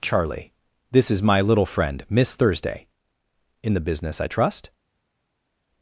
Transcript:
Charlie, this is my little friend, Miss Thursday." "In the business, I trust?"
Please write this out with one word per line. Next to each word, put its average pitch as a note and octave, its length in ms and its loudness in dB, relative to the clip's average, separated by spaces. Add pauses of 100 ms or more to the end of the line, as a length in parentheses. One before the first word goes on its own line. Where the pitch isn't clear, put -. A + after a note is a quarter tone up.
Charlie, E2 500 -4 (400)
this B2+ 200 4
is G2 100 0
my G2+ 200 4
little G#2 260 2
friend, D2 420 -4
Miss B2 240 2
Thursday." - 540 -2 (720)
"In G#2+ 140 0
the F2+ 60 -2
business, D#2+ 380 -4
I C#2+ 80 -4
trust?" - 440 -4 (1120)